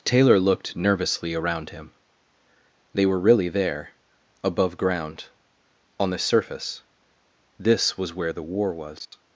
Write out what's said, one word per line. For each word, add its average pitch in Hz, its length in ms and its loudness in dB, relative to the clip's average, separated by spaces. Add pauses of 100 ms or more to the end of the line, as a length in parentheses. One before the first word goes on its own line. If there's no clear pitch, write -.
Taylor 123 360 6
looked 92 360 0
nervously 87 600 -2
around 82 340 -4
him. 78 220 -14 (1000)
They 101 120 2
were 95 140 2
really 95 300 4
there, 82 420 -4 (520)
above 92 320 0
ground, 85 500 -4 (760)
on 98 100 0
the 90 80 -4
surface. - 680 -2 (760)
This 110 380 2
was 87 180 -6
where 85 180 -4
the 82 100 -8
war 92 300 -2
was. 78 340 -12 (280)